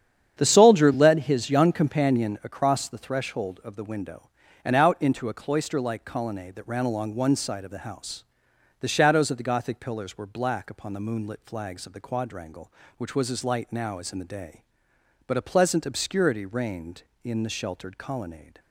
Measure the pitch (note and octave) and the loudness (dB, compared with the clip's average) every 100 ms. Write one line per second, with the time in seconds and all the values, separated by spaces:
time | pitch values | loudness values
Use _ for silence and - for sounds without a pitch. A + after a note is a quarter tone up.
0 | _ _ _ - C#3 G3+ A#3 F#3+ D3 C3 | _ _ _ -2 6 10 10 10 6 8
1 | D3+ D#3+ C3+ C3 A2+ C#3 E3+ - D3 D3+ | 8 6 2 -2 2 4 4 4 0 2
2 | C#3 B2 A2 G#2 A#2+ - C#3 C3+ - A2+ | 2 2 0 -4 -10 -2 0 0 -4 -12
3 | - C3 - C3+ F#2+ F2+ A#2 G#2 G#2 G#2+ | -6 -6 -4 -6 -8 -10 -14 -12 -8 -8
4 | F#2 - _ _ _ _ - B2+ E3 - | -8 -12 _ _ _ _ 2 6 6 4
5 | C#3+ C3 A#2 - - D3+ - D3+ B2 A2 | 0 0 -4 -8 -4 -4 -2 -4 -4 -6
6 | - - A#2 G2 F2+ G2 G#2+ A#2+ B2+ G#2+ | -8 -6 -6 -8 -12 -16 -8 -4 -2 -2
7 | G#2+ G#2+ C3 C#3 - G2+ F#2+ F#2+ A#2 F#2 | -4 0 2 2 0 -8 -10 -12 -12 -14
8 | - - _ _ _ _ _ _ C3 - | -14 -16 _ _ _ _ _ _ -4 4
9 | D3+ D#3 C#3+ B2+ B2 B2 B2 A2+ - A2 | 6 6 2 -2 -2 -2 -4 -8 -8 -8
10 | F#2+ - G2+ A2+ B2+ A2 - G#2 G#2+ G2 | -10 -12 -12 -4 -4 -4 -8 -14 -10 -8
11 | G#2 A2+ G#2 G#2+ - A2+ G2+ F2+ - G2 | -6 -4 -6 -10 -10 -8 -8 -10 -14 -16
12 | - B2 B2 G2 E2 E2+ D#2 _ - _ | -8 -6 -6 -10 -14 -16 -20 _ -20 _
13 | A#2+ C#3 B2 B2 B2+ A#2+ - A#2 A2+ F#2 | -4 -2 -2 -4 -2 -4 -4 -6 -6 -8
14 | F2 F#2+ F2 G2+ E2 - _ _ _ _ | -10 -10 -10 -12 -12 -18 _ _ _ _
15 | _ _ - B2+ - F#3 F3+ E3 D3 - | _ _ -6 -6 -4 -2 0 0 -2 -8
16 | - F#3+ E3+ A2 F#2+ A#2 A#2 F2 E2 F2+ | -4 0 0 0 -6 -6 -6 -8 -10 -14
17 | _ _ B2 A2+ A2 - G#2 F2+ F#2+ F#2+ | _ _ -6 -4 -4 -4 -8 -8 -12 -14
18 | - C3 F2+ D#2+ D2+ - _ | -10 -8 -8 -14 -20 -20 _